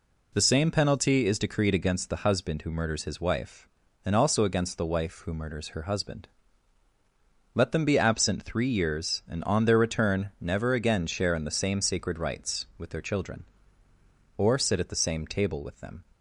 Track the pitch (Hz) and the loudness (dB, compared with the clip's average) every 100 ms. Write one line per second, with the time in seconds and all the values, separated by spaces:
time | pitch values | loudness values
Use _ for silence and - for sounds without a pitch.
0 | _ _ _ 104 - 131 160 160 143 143 | _ _ _ 0 4 4 4 2 2 2
1 | - 135 101 110 104 - 104 92 92 90 | 2 2 2 0 -2 2 2 4 2 0
2 | - - 104 95 - 78 80 80 80 78 | -4 -2 2 2 0 -4 -4 -4 -2 -4
3 | - 73 85 73 57 - - _ _ _ | -6 -4 -2 -2 -4 -16 -20 _ _ _
4 | - 104 147 - 101 92 90 - 82 82 | 0 2 4 2 2 0 -4 -4 -2 0
5 | 82 - - 80 78 76 - - 80 104 | -2 -6 -8 -8 -6 -10 -10 -10 -6 -6
6 | - - - _ _ _ _ _ _ _ | -6 -12 -16 _ _ _ _ _ _ _
7 | _ _ _ _ _ 113 127 160 147 135 | _ _ _ _ _ 0 2 2 2 4
8 | 107 110 117 92 - 113 127 110 82 76 | 4 2 0 -2 -4 -2 0 0 0 -2
9 | - - - 82 - 104 113 113 113 - | -4 -6 -6 -6 0 2 4 4 4 2
10 | 107 95 98 _ 85 98 120 127 113 104 | 2 2 -2 _ -2 0 0 0 2 0
11 | 82 - 90 82 76 - 95 98 - 90 | 0 0 2 2 -2 -2 -2 0 -2 -2
12 | - 82 78 60 - - - - 82 80 | -4 -4 -4 -4 -6 -8 -10 -12 -8 -8
13 | - 101 87 - - _ _ _ _ _ | -4 -4 -4 -12 -16 _ _ _ _ _
14 | _ _ _ - 101 131 - 92 - - | _ _ _ 0 2 2 2 0 0 -2
15 | - 80 78 - 101 71 73 - - 87 | -2 -2 -4 -2 -2 -2 -8 -12 -16 -16
16 | - _ | -20 _